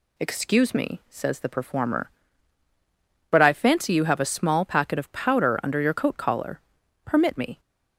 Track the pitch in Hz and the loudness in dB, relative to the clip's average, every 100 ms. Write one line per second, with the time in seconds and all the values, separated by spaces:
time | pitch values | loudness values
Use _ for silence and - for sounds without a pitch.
0 | _ _ 170 - - 220 254 - - - | _ _ -8 -6 2 2 2 -2 -4 -10
1 | _ - 139 135 127 - - 139 120 76 | _ -6 -4 -4 -6 -6 -6 -4 -2 -4
2 | - _ _ _ _ _ _ _ _ _ | -6 _ _ _ _ _ _ _ _ _
3 | _ _ _ 160 147 147 240 330 - 160 | _ _ _ 6 6 6 2 2 0 0
4 | 160 139 139 - 165 156 185 151 147 143 | 2 0 -2 -2 0 0 0 -2 0 -4
5 | - - - 262 135 113 143 147 147 160 | -6 -4 0 2 2 0 -2 0 -2 0
6 | 196 - - 117 - - _ _ _ _ | -4 -2 -2 -2 -6 -12 _ _ _ _
7 | - 311 330 - - - _ _ _ | 0 2 2 -2 -8 -10 _ _ _